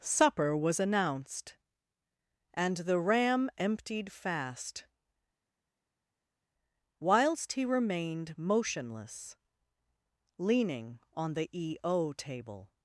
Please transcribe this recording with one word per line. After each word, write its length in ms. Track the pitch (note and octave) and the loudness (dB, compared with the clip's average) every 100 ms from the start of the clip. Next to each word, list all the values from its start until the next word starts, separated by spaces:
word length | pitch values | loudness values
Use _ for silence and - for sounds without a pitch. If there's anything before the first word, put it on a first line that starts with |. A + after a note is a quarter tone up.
Supper 540 | - - D4+ - D3 D3+ | -2 6 6 6 0 2
was 220 | D#3+ E3 | 0 2
announced, 760 | G3 G#3 F3 C3+ C3+ - - - _ _ _ _ _ _ _ _ _ | 2 2 2 -2 -8 -12 -14 -20 _ _ _ _ _ _ _ _ _
and 220 | - F3+ F3 | -2 0 0
the 200 | F3 F3+ | 2 2
ram 540 | E3+ A#3 B3 B3+ C4 - | 4 4 4 2 0 -2
emptied 520 | G3 A3 - G#3+ G3 | -2 -2 -4 -8 -8
fast, 760 | - F#3+ E3 C3 B2 - - - _ _ _ _ _ _ _ _ _ _ _ _ _ _ _ _ _ _ _ _ _ | -8 -4 -2 -4 -8 -12 -12 -18 _ _ _ _ _ _ _ _ _ _ _ _ _ _ _ _ _ _ _ _ _
whilst 540 | E3+ G#3+ C#4+ E4 - | 4 6 6 2 -4
he 120 | C4 B3+ | -4 0
remained 720 | B3+ A3+ F3 E3 D#3+ E3 D#3+ | 2 2 0 -2 -4 -6 -6
motionless 1000 | E3+ A3 A3+ - A#2+ A2+ G#2 - - - _ _ _ _ _ _ _ _ _ - | 2 2 2 -6 -6 -10 -12 -14 -16 -20 _ _ _ _ _ _ _ _ _ -4
leaning 640 | F#3 B3 G#3+ B2+ A2+ A#2+ _ | 0 2 2 -2 -8 -14 _
on 200 | - D#3+ | -6 -4
the 160 | D#3 D#3+ | -2 -4
E 260 | F3 E3 D#3 | -4 -6 -4
O 300 | E3+ F3+ D#3 | -2 0 0
table. 580 | C#3+ D3 B2+ A#2 G2+ G#2 _ | -4 -10 -10 -10 -14 -16 _